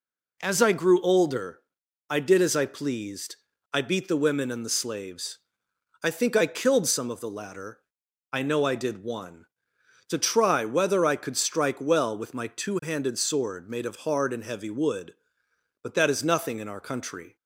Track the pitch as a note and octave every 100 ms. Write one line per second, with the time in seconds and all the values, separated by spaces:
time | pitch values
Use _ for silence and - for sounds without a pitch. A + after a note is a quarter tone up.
0 | _ _ _ _ F#3+ F3+ A#3 E3+ F3+ F3+
1 | F3+ F#3 E3 B2+ F#2 E2 _ _ _ _
2 | _ D3+ C#3 F#3 F3 D3+ C3+ - C#3+ A#2+
3 | G2+ G2 - - _ _ _ C#3 B2+ F#3
4 | F3+ D#3 D3+ C#3+ B2+ A#2+ A2+ - A#2+ G#2
5 | F#2+ F2 - - _ _ _ _ _ _
6 | E3 E3 A#3+ G#3 E3+ - B3+ C4+ D3 -
7 | B2 A2 A#2 G2+ G2+ F#2+ G2 A2+ _ _
8 | _ _ _ C3 C#3 D3+ C#3 B2+ B2 G2+
9 | A2 A2 F#2 E2 E2 _ _ _ _ _
10 | _ D#3 - A3+ G#3+ C#3+ A2 C#3+ G3 F#3+
11 | D#3+ C#3+ - B2+ - - C#3+ - C#3 E3
12 | A#2+ G#2+ A#2 B2+ A#2 - - F#3+ D3+ D#3
13 | C3 A#2 - D3 A2+ F2+ F2+ A#2+ A#2+ G#2
14 | D#3 C#3+ C3+ A#2+ A2 A2 G#2+ A2+ D#3 G2+
15 | E2+ _ _ _ _ _ _ _ - -
16 | D#3 B2 D3+ E3 - A2+ G#2 G2+ - B2+
17 | - F2+ E2+ _